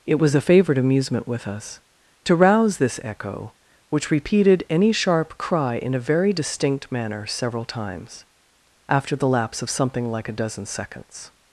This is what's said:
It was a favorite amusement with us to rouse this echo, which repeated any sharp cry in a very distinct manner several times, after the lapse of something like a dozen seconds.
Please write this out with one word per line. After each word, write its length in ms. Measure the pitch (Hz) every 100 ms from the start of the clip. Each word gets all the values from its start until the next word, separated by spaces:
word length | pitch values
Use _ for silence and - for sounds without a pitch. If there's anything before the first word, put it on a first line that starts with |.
It 140 | - 156
was 160 | 156
a 80 | 139
favorite 400 | - 180 175 131
amusement 480 | 127 135 131 120 -
with 220 | 117 107
us 320 | 104 - - _ _ _ _
to 120 | - 170
rouse 400 | 185 214 226 185
this 240 | 123 -
echo, 520 | 113 104 101 - 110 _ _ _ _
which 220 | 151 -
repeated 560 | 156 - 208 196 185 -
any 240 | 165 214
sharp 460 | 214 196 165 156 -
cry 380 | - 175 131 117
in 180 | 123
a 60 | 131
very 340 | 123 156 202
distinct 580 | 180 143 - 143 139 -
manner 360 | 123 113 104 104
several 360 | - 120 117
times, 600 | 117 120 101 92 127 - _ _ _ _ _ _ -
after 260 | 139 -
the 140 | 143 135
lapse 340 | 127 110 -
of 80 | 120
something 400 | - 127 123 120
like 180 | 113 110
a 100 | 110
dozen 280 | 110 - 101
seconds. 680 | - 101 - - - - _ _